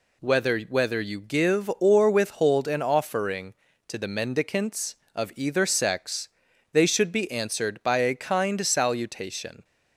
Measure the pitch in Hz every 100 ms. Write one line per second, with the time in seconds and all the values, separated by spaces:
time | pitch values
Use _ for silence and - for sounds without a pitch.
0 | _ _ 123 131 123 113 107 131 120 113
1 | 104 104 104 143 170 196 202 - 190 208
2 | 214 202 202 - 151 139 139 147 131 147
3 | - 117 101 95 95 - _ _ - 117
4 | 101 101 120 131 151 196 214 - - -
5 | _ - 110 - 139 160 190 - 104 92
6 | - - - _ _ _ _ 151 175 -
7 | 196 220 196 120 107 - 107 104 120 127
8 | 123 131 - 185 196 202 196 - 123 120
9 | 117 - 95 - - - _ _ _